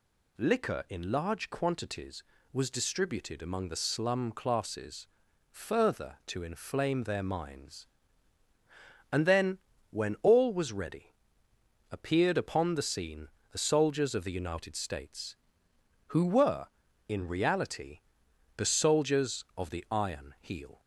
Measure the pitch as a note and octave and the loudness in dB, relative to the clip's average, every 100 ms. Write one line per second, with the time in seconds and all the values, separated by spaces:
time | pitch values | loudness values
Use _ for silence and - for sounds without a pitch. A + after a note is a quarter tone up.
0 | _ _ _ - C3 B3+ - D2 - F#2 | _ _ _ -2 0 0 0 -6 -6 -6
1 | F2 C3 F3+ G#3+ - - E3+ E3+ - - | -2 -2 -2 -4 -6 -2 -2 -2 -6 -10
2 | C#2 - _ _ _ B2+ C3 B2 - - | -12 -16 _ _ _ -4 -2 -2 -4 -2
3 | F#3 G#2 - D2+ E2 F#2 F#2 D#2+ - - | -2 -2 -6 -8 -4 -4 -4 -4 -4 -2
4 | A2+ B2 A#2 - B2+ A#2 - - C#2 - | 0 0 -2 -4 0 0 0 -10 -12 -14
5 | - _ _ _ _ - - A3+ A3 - | -18 _ _ _ _ -18 -2 2 2 2
6 | C2 - - F#2 E2+ E2 - C3 C#3 C3 | -10 -12 -10 -6 -6 -10 -4 0 2 0
7 | G#2+ G2+ F#2+ F#2 D2 C2+ C2+ - - _ | 0 -2 0 -2 -6 -12 -18 -20 -20 _
8 | _ _ _ _ _ _ _ - - - | _ _ _ _ _ _ _ -20 -20 -20
9 | _ C#3 D#3+ G3 F#3+ F#3+ _ _ _ G#2+ | _ 2 6 6 4 -2 _ _ _ -2
10 | G#2 G#2+ F3+ A#3+ B3+ F3+ C#3+ G2+ E2 - | -2 4 8 8 6 0 -2 -4 -6 -8
11 | - _ _ _ _ _ _ _ _ - | -18 _ _ _ _ _ _ _ _ -14
12 | - D#3+ F3+ D#3+ - D#3 E3+ E3 - - | 2 4 6 4 0 0 2 0 -2 -4
13 | E2 D#2 D#2 _ _ - - D3+ D#3 C#3+ | -6 -8 -14 _ _ -6 2 4 4 2
14 | C#3 A2 F#2 F2+ F2+ E2 - - - D2+ | 0 0 -2 -4 -4 -6 -8 -10 -6 -6
15 | C#2+ - - - _ _ _ _ _ _ | -8 -12 -12 -14 _ _ _ _ _ _
16 | _ D#3 F3 A3 C#4+ D2 - _ _ _ | _ 2 4 6 4 2 -8 _ _ _
17 | - G#2 F2 F2 B2 F#3+ C3+ - C#2 D2 | -6 -4 -2 0 2 2 -2 -6 -12 -16
18 | _ _ _ _ _ - G#2 - D#3 D#3 | _ _ _ _ _ -2 0 4 6 4
19 | C3+ C#3 C#3 - - - F2+ F2 - G#2+ | 4 2 2 -4 -10 -8 -6 -6 -2 -2
20 | G2+ D2 C#2 - - E2+ C#2 - | 0 -4 -12 -18 -10 -8 -8 -18